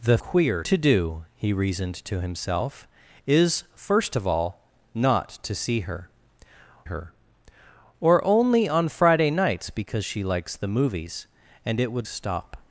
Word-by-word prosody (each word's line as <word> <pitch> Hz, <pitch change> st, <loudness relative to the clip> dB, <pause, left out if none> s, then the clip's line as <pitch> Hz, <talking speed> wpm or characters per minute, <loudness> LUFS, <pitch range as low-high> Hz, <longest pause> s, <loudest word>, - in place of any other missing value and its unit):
"The 120 Hz, 0 st, +5 dB
queer 170 Hz, -1 st, +1 dB
to 190 Hz, -, +2 dB
do," 85 Hz, -, +2 dB
he 105 Hz, -1 st, -1 dB
reasoned 95 Hz, -2 st, -2 dB
to 95 Hz, -5 st, -5 dB
himself, 90 Hz, -2 st, -5 dB, 0.4 s
"is, 165 Hz, +4 st, +4 dB
first 205 Hz, -6 st, 0 dB
of 120 Hz, -6 st, -2 dB
all, 85 Hz, 0 st, -2 dB, 0.3 s
not 130 Hz, +2 st, +2 dB
to 105 Hz, +1 st, -5 dB
see 115 Hz, +4 st, -1 dB
her 90 Hz, -2 st, -9 dB, 0.7 s
her. -, -, -10 dB, 0.9 s
Or 170 Hz, +1 st, +5 dB
only 230 Hz, +2 st, +4 dB
on 165 Hz, +1 st, +2 dB
Friday 165 Hz, -1 st, +5 dB
nights, 190 Hz, +5 st, 0 dB
because 110 Hz, -1 st, -5 dB
she 100 Hz, +2 st, -5 dB
likes 90 Hz, -3 st, -3 dB
the -, -, -6 dB
movies, 100 Hz, -, -2 dB, 0.4 s
and 115 Hz, 0 st, -2 dB
it 125 Hz, -2 st, 0 dB
would 120 Hz, -3 st, -5 dB
stop." 105 Hz, -, -7 dB
115 Hz, 145 wpm, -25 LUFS, -, 0.9 s, The